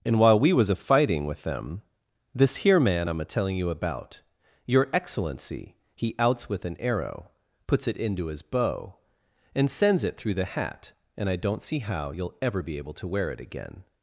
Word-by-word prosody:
And 115 -1 +2
while 110 -1 +9
we 155 - +6
was 115 - +4
a 100 - +3
fighting 135 - +3
with 75 0 -7
them, 85 +8 -6 0.5
this 135 +1 +4
here 195 -2 +6
man 85 - +2
I'm 80 -1 -3
a - - -3
telling 95 +1 -2
you 90 -1 -1
about, 80 - -6 0.5
your 130 +2 +4
Excellency, - - -3 0.2
he 115 0 -3
outs 120 +1 +2
with 100 -4 -5
an 85 -1 -5
arrow, 120 -4 -3 0.4
puts - - 0
it - - -2
into 95 -7 -3
his 75 -1 -8
bow, 125 +5 -2 0.6
and 135 0 +3
sends 205 +1 +4
it - - -2
through 105 -4 -3
the 95 -1 0
hat, - - -6 0.3
and 100 - -2
I 95 - 0
don't 100 +4 -3
see 155 -1 -3
how 90 - -5
you'll 90 +4 -7
ever 120 -8 -1
be 80 -4 -7
able 75 +1 -10
to - - -9
wear 100 +2 -2
it - - -9
again. - - -12
100 Hz, 200 wpm, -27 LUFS, 90-125 Hz, 0.6 s, while